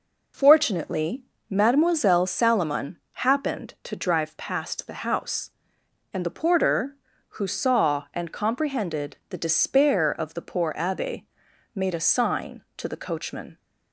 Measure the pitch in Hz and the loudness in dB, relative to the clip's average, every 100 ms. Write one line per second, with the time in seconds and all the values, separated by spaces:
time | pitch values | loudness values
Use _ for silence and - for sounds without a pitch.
0 | _ _ _ - 277 311 - 180 - 160 | _ _ _ 4 8 8 6 -2 -2 -2
1 | 156 254 _ _ _ 196 214 269 339 330 | -2 -4 _ _ _ 2 4 4 2 2
2 | 196 175 180 - 233 226 156 127 139 180 | 4 4 2 2 2 2 0 -2 -6 -10
3 | _ - 247 277 - - - - - - | _ -4 0 2 0 -4 -10 -14 -10 -4
4 | 185 165 156 - - 175 - - - - | 0 0 -2 -8 -6 -6 -6 -10 -10 -10
5 | 226 208 - - - _ _ _ _ _ | -2 -2 -2 -8 -10 _ _ _ _ _
6 | _ 190 170 - 330 349 151 151 269 - | _ -4 -4 -2 2 4 4 2 -2 -8
7 | _ _ _ - 196 - 254 247 160 143 | _ _ _ -6 -4 -2 2 4 2 0
8 | - - 175 - 214 240 302 262 180 151 | -4 -8 -6 -2 -2 0 -2 -2 -2 -4
9 | 147 - _ 165 165 - - 269 294 208 | -6 -10 _ -6 -4 -2 2 4 4 4
10 | 156 - 160 - - 185 165 - 175 180 | 0 0 -4 -6 -6 -2 -2 -2 -2 -2
11 | - 196 _ _ _ _ _ 196 190 170 | -4 -6 _ _ _ _ _ -2 -2 0
12 | - - 220 156 - - _ - - - | -2 0 0 0 -6 -14 _ -10 -8 -8
13 | - 160 - 123 80 165 _ _ _ | -6 -6 -6 -10 -12 -16 _ _ _